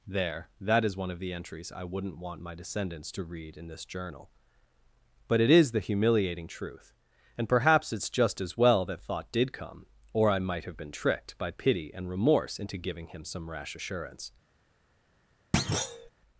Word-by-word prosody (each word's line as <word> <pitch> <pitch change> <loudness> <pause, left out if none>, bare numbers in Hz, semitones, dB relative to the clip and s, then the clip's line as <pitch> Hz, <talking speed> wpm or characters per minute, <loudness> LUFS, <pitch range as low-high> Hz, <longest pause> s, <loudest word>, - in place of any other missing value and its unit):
There, 90 -3 -3
that 110 +3 +4
is 100 -3 -1
one 95 -1 -4
of 85 - -9
the 90 -1 -5
entries 85 -1 -9
I 90 - -9
wouldn't 95 0 -6
want 85 -1 -9
my 85 -1 -10
descendants 85 -2 -6
to 95 - -5
read 80 -2 -11
in 85 +2 -13
this 80 0 -10
journal. 90 -5 -10 1.0
But 115 - +4
it 115 - +5
is 160 -4 +10
the 110 -5 -1
humiliating 100 -5 +2
truth; - - -11 0.4
and 115 -1 -2
perhaps 130 +5 +5
it's 110 -1 -2
just 115 -5 +2
as 95 0 -6
well 120 -5 +7
that - - -7
thought - - -6
did 125 +3 +2
come - - -12 0.3
or 110 -1 +5
I 95 - +2
might 90 -3 -3
have 90 - -10
been 75 -2 -11
tricked - - -2
by - - -4
pity 75 - 0
and 90 -1 -8
remorse 115 +12 +3
into 100 -2 -7
giving 85 -2 -7
him 80 - -13
some 80 0 -8
rash 80 -1 -8
assurance. - - -8
95 Hz, 180 wpm, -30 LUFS, 85-110 Hz, 1.0 s, is